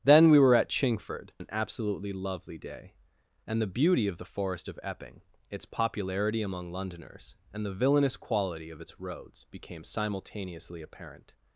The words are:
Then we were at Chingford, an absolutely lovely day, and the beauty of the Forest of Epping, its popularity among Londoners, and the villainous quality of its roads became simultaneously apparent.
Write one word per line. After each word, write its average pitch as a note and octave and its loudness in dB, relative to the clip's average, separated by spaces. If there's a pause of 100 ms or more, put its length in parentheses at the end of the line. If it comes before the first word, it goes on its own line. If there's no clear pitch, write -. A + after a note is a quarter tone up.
Then D#3 10
we D3+ 10
were C3 10
at A#2 4
Chingford, G#2+ -2
an - -12
absolutely G#2 -4
lovely F#2 -6
day, C#2+ -14 (520)
and A2+ 0
the G#2+ 0
beauty A#2+ 2
of F2+ -2
the G#2+ -10
Forest F#2+ -6
of E2+ -10
Epping, D#2 -10 (300)
its G2+ -8
popularity G#2+ -2
among F2+ -6
Londoners, F2 -10 (180)
and G#2+ -6
the G2+ -4
villainous C#3 2
quality F2 -4
of D#2 -12
its - -14
roads F2+ -10
became E2+ -12
simultaneously F#2+ -6
apparent. D#2 -16 (220)